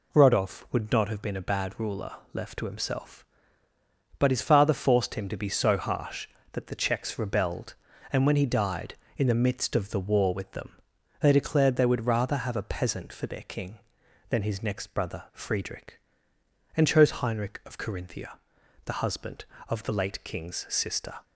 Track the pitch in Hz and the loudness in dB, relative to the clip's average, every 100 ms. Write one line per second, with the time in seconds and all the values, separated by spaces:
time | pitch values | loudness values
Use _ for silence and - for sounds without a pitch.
0 | _ 151 135 110 95 - - 123 107 120 | _ 8 8 8 0 -10 -4 -2 2 2
1 | 101 107 107 98 92 98 95 - 110 98 | 2 -2 -6 -6 -2 -2 -2 -4 -4 -4
2 | - - _ 101 98 - 107 101 - - | -8 -12 _ -8 -8 -8 -8 -6 -6 -6
3 | - - _ _ _ _ _ _ _ _ | -10 -20 _ _ _ _ _ _ _ _
4 | _ - 139 127 - 147 147 147 - 123 | _ 0 2 2 6 6 6 4 4 4
5 | - - 98 98 101 - 113 98 117 - | 2 -6 -6 -4 -4 0 2 2 0 -4
6 | - - - _ _ - - - - 117 | -4 -12 -14 _ _ -10 -8 -6 -4 -4
7 | - - 104 107 90 90 - - _ - | -4 -6 -2 0 0 -4 -10 -20 _ -20
8 | - 135 139 147 135 120 98 87 87 - | -2 2 4 4 2 2 0 -2 -8 -14
9 | _ - 131 117 127 - - 120 101 104 | _ 0 2 4 2 0 -2 -2 0 -4
10 | 95 104 95 92 95 - - - _ _ | 2 2 2 0 -6 -10 -10 -16 _ _
11 | _ _ 147 139 - 147 135 127 123 120 | _ _ 4 4 4 2 2 4 2 2
12 | 113 117 123 135 117 113 - - 123 101 | 2 0 0 -2 -2 -4 -6 -2 -2 -2
13 | - - - 95 - - 92 107 _ _ | -10 -8 -8 -8 -10 -10 -10 -12 _ _
14 | _ _ _ 117 101 98 110 101 - - | _ _ _ -2 0 -2 -4 -6 -6 -4
15 | 90 92 - - - 104 - - - - | -4 -6 -12 -16 -4 -4 -4 -12 -16 -20
16 | _ _ _ _ _ _ _ - 160 160 | _ _ _ _ _ _ _ 0 4 8
17 | 151 - 120 110 104 - - - - 95 | 6 6 -4 -2 -6 -10 -16 -8 -6 -6
18 | 90 - - - _ _ _ _ - - | -8 -12 -12 -16 _ _ _ _ -8 -4
19 | 110 - 101 98 - - - 110 - 104 | -4 -4 -10 -12 -16 -20 -8 -6 -2 -2
20 | 98 - - 87 85 - - - - - | -2 -6 -8 -8 -6 -10 -6 -4 -4 -6
21 | - - _ | -8 -14 _